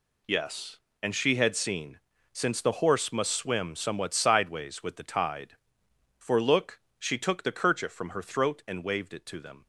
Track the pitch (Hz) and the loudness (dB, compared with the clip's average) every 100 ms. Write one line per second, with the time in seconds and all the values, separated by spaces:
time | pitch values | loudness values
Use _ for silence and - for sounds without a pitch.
0 | _ _ - 92 73 - - - _ _ | _ _ 0 0 0 -10 -12 -16 _ _
1 | 104 101 139 127 117 101 - 92 73 69 | -4 0 0 4 2 2 -2 -4 -6 -16
2 | _ _ _ - 123 117 123 113 165 135 | _ _ _ -2 -2 2 0 4 4 4
3 | - 113 101 - 135 117 87 80 - 104 | 2 -2 0 -2 0 0 0 -4 -4 -2
4 | 92 - 123 110 92 82 71 - 90 - | -2 2 4 4 4 -4 -8 -8 -10 -10
5 | - 101 85 73 71 _ _ _ _ _ | -4 -2 -2 -4 -12 _ _ _ _ _
6 | _ _ - 117 117 170 - - _ _ | _ _ 0 2 4 4 2 -20 _ _
7 | - 127 - 180 123 - 180 - 82 - | -4 -2 0 0 -4 2 2 2 -4 -6
8 | 87 98 - 135 139 147 - 92 90 101 | -8 -8 -4 0 0 0 -8 -6 -2 -2
9 | 92 82 - 85 73 69 | -4 -12 -12 -12 -12 -18